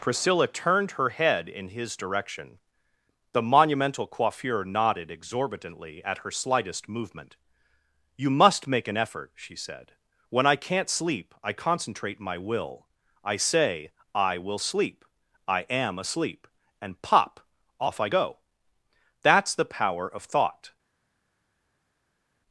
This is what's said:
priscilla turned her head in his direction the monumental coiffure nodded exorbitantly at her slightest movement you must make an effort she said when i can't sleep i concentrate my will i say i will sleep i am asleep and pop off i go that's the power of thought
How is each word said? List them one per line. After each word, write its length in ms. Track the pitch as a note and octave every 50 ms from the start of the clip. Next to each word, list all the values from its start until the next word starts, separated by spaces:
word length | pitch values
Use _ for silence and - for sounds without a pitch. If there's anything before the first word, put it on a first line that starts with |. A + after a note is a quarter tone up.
priscilla 460 | - C3 A#2+ - - F3 F#3 E3+ C#3+
turned 440 | A#2 - - - E3+ F#3 G3+ G3+ F#3
her 180 | - - C3+ B2
head 380 | - - D#3+ D#3 A#2+ F2 E2+
in 200 | F2 - G2+ F#2+
his 280 | F2+ G2 A#2+ A#2+ G#2+ -
direction 600 | - G#2 F#2 G2 G2+ G2 - - - D2+ B1+ - - _ _ _ _ _ _ _ _ _ _ _ _ _ _ -
the 80 | B2
monumental 680 | A2+ A#2 C3 D3 D#3 D#3 D3 C3+ C#3 C#3 C3+ - G#2+
coiffure 580 | - - - A#2+ G#2+ - - - B2+ A#2+ G#2 F#2+
nodded 460 | F#2+ F#2+ A2 A2 A2 G#2 F#2 E2+ D#2+
exorbitantly 920 | F2 D#2+ D#2+ - A#2 B2 C3+ A#2 G#2 - - F2 E2+ D#2+ E2 D#2 D2+ - -
at 160 | G2+ F#2+ -
her 120 | - G2
slightest 560 | - - - B2+ B2+ B2+ G#2+ F2+ D#2+ - -
movement 480 | - G#2 A#2 A2+ G2+ - D2+ C#2 _ - _ _ _ _ _ _ _ _ _ _ _ _ _ _ _ _
you 140 | - C3+ C#3+
must 360 | C3+ C#3+ F#3 G3+ - - -
make 220 | C#3 C3+ A#2+ -
an 80 | A2+ G2+
effort 380 | G#2+ A2+ - - F2 C#2 - _
she 220 | - - - F2
said 380 | - - - D2 B1 B1+ _ _ _ _ _ _ _ _ _
when 160 | A#2 B2 C3
i 100 | C#3+ D3
can't 360 | C#3 - - F3+ F#3+ F3+ -
sleep 420 | - - E3 F3 C#3+ F#2+ - _ _ _ -
i 100 | G#2 G#2+
concentrate 680 | - - E3 F3 E3 - A#2+ G#2 - - G2+ G2 _
my 180 | G2+ F#2 F2+
will 500 | F2 F#2 G#2 A#2 G#2+ E2 C2+ B1+ - _ _ _ _ _ _ _ _ _
i 140 | G2+ G#2+
say 540 | G2 - - - E3 D3+ A#2 F2 D#2 D2 - _ _ _ _ -
i 240 | G2+ G2 F#2 F2+
will 220 | F2+ F2 G2 G#2 G2+
sleep 440 | - - - G#3 F#3+ G2+ - _ _ _ _ _ _ _ _ _ _
i 140 | - F#2+ F#2
am 360 | F2+ _ B2 C3 C3 G#2+ F#2
asleep 500 | F#2 G2+ - - E3 E3 G#2 - _ - _ _ _ _ _ _ _
and 220 | G#2+ G2 F2+ _
pop 400 | - - A3 E3+ G2 - _ - _ _ _ _ _ _ _ _
off 200 | B2+ D#3 - -
i 100 | G#2+
go 320 | G#2 E3+ F#3 C3+ D2+ - _ _ _ _ _ _ _ _ _ _ _ _ _ _ _ _ _
that's 320 | - C#3+ E3 G3 G3 - -
the 100 | - D#3
power 480 | - - - A2+ G2 F2 F2 F2+ F2+
of 120 | - G#2 -
thought 480 | - - D3 A#2 D2+ - _ - - _ _ _ _ _ _ _ _ _ _ _ _ _ _ _ _ _ _ _ _ _ _ _ _ _ _ _ _ _ _ _ _ _ _ _ _